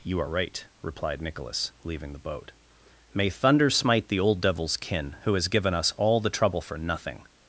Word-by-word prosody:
"You 90 0 -3
are - - -3
right," - - -3 0.2
replied - - -6
Nicholas, 80 0 -4
leaving 75 -4 -9
the 70 - -14
boat. - - -10 0.6
"May 100 0 +1
thunder 140 +8 +5
smite 120 -6 +4
the 100 -3 0
old 105 -1 +3
devil's 80 -6 +1
kin, 70 +3 -5
who 105 - +1
has 90 -2 +2
given 95 -2 +2
us 85 -1 +2
all 110 +3 +4
the 105 -1 0
trouble - - +1
for - - -10
nothing! 80 0 -6
95 Hz, 190 wpm, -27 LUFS, 80-110 Hz, 0.6 s, thunder